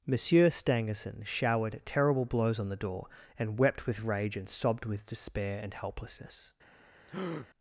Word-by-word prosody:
Monsieur 170 +7 +6
Stangerson 115 -7 0
showered 110 0 0
terrible 140 -3 +3
blows 115 -1 +1
on 100 -2 -3
the 100 - -4
door, 95 -2 -6 0.3
and 110 -1 -4
wept 135 +1 +4
with 115 -4 -3
rage 105 -2 -2
and 100 -1 -7
sobbed 115 +2 +2
with 105 -1 -6
despair 105 -2 -4
and 100 -1 -9
helplessness. - - -7
110 Hz, 140 wpm, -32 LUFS, 105-125 Hz, 0.3 s, Monsieur